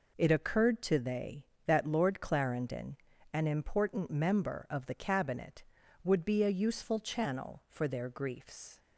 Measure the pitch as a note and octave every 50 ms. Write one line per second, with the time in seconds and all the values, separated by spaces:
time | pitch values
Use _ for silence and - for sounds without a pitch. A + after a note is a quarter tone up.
0 | _ _ _ - F3 D#3 D#3+ D3+ - - - A3 A3 A#3+ A#3 - - - E3 C#3+
1 | A#2 B2+ B2+ B2 - - - D3 - _ _ _ _ - D#3+ D3+ - D3+ D3+ D#3
2 | F3 F#3+ F#3+ - - - E3 C#3+ C3+ B2+ B2 B2 B2 B2 B2 A#2 A#2+ C3 C#3 _
3 | - _ - _ - - - D#3 D#3+ D3+ D3 D3+ D3 - - G#3 G#3 G3+ - G#3+
4 | E3+ - D#3 D3 D#3 F3 G#3 G#3 E3 - C3+ - - _ - C#3 B2+ - B2 _
5 | - - F#3+ G3 E3+ C3+ B2 B2 - - _ - - - _ _ _ - - _
6 | - F3 G3 F3+ D#3+ G#3 G#3 G#3 G#3 G3+ G3 F3+ G#3 A3+ A3+ - - - A3+ G#3+
7 | G#3+ - - B3 A3 C#3+ B2+ C3 - - - - _ _ - - D#3 C#3+ C3 B2
8 | B2 B2+ B2 - C#3 C3+ B2 A#2+ - - - - - - - _ _ _ _